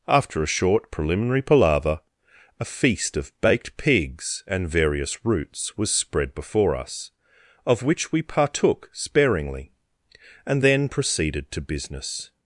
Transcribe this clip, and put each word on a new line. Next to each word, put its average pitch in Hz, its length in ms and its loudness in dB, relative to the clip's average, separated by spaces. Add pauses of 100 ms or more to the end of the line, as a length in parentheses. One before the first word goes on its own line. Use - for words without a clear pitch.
After 139 340 2
a 76 60 0
short - 440 0
preliminary 107 500 -2
palaver, 78 600 4 (580)
a - 60 -6
feast - 520 -2
of 71 140 -6 (100)
baked - 360 0
pigs 82 680 -2
and 92 220 -4
various 73 560 0
roots - 540 -4
was 104 120 -2
spread - 440 -2
before 80 420 0
us, - 340 -12 (560)
of 123 160 2
which 147 300 -2
we 165 100 0
partook - 720 0
sparingly, 76 800 0 (760)
and 139 160 0
then 135 280 4
proceeded 78 640 -2
to - 100 -6
business. - 720 -10 (140)